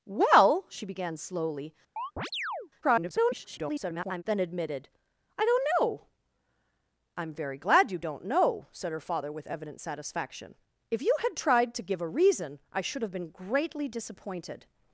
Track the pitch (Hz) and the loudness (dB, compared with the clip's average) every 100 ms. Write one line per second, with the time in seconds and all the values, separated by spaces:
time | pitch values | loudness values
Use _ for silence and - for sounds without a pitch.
0 | - 202 466 294 202 339 - - 190 190 | -8 0 8 10 8 6 -2 -12 -10 -6
1 | 175 160 - 180 160 147 151 _ _ 855 | -4 -6 -6 -2 -2 -2 -8 _ _ -10
2 | 1077 - - - - 807 381 _ 285 233 | -8 -8 -8 -6 -6 -8 -10 _ 2 2
3 | 170 453 466 - - - 254 - 180 170 | 2 2 2 0 -10 -8 -6 -4 -4 -4
4 | 180 180 190 208 180 175 156 139 - _ | -4 -4 -2 0 0 -2 -4 -6 -8 _
5 | _ _ _ - 440 494 554 659 - - | _ _ _ 0 4 4 4 2 2 -2
6 | _ _ _ _ _ _ _ _ _ _ | _ _ _ _ _ _ _ _ _ _
7 | _ - 165 151 143 139 175 285 269 175 | _ -8 -8 -4 -6 -4 4 6 6 0
8 | 156 143 190 302 277 90 143 - 180 160 | -4 -6 -2 4 4 2 -10 -8 -6 -6
9 | - 165 147 151 - 156 151 - 175 147 | -2 -4 -2 -8 -8 -8 -8 -10 -8 -8
10 | 147 170 135 - 95 - _ _ _ 226 | -6 -6 -6 -8 -14 -18 _ _ _ -2
11 | 320 605 453 320 311 240 240 - 180 180 | 2 2 0 0 4 4 4 -2 -4 -4
12 | 165 214 381 - 151 143 _ 196 185 277 | -2 4 4 4 -6 -10 _ -4 -4 -4
13 | 220 180 165 - 185 262 311 294 285 226 | -4 -4 -8 -10 -2 0 0 -4 -6 -6
14 | - 196 208 185 - 135 - _ _ | -10 -12 -8 -8 -8 -12 -14 _ _